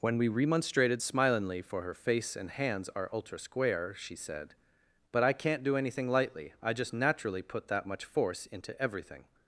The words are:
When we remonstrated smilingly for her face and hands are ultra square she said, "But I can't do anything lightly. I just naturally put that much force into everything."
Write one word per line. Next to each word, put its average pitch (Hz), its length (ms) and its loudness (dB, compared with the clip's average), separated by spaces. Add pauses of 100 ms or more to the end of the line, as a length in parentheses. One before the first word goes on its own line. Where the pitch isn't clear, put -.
When 117 160 2
we 120 100 4
remonstrated 127 760 4
smilingly 110 600 2
for 90 220 -6
her 90 100 -6
face 117 420 -2
and 95 160 -8
hands 110 440 -2
are 92 180 -4
ultra 104 260 -6
square 101 560 0
she - 200 -12
said, 76 400 -10 (560)
"But 120 120 4
I 135 100 6
can't 156 300 -2
do 135 140 2
anything 131 320 -2
lightly. 123 540 0
I 113 100 0
just 120 200 -2
naturally 113 500 0
put - 240 -8
that 101 180 -2
much 98 200 -6
force 98 420 0
into - 340 -10
everything." 95 440 -6 (220)